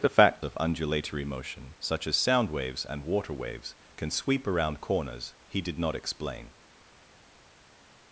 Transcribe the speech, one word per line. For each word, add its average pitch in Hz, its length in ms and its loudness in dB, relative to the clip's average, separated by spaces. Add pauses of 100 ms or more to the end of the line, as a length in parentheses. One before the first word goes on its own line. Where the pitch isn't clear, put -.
The 85 80 4
fact - 340 8
of 71 140 -6
undulatory 76 680 0
motion, 64 540 -8
such - 280 -2
as 78 80 2
sound 123 360 2
waves 65 340 -4
and 73 200 -6
water 90 280 0
waves, 58 420 -6 (200)
can 78 160 -4
sweep - 360 0
around 78 340 0
corners, 67 520 -2 (140)
he 98 140 -2
did 85 180 -4
not 82 160 0
explain. 58 580 -6 (1600)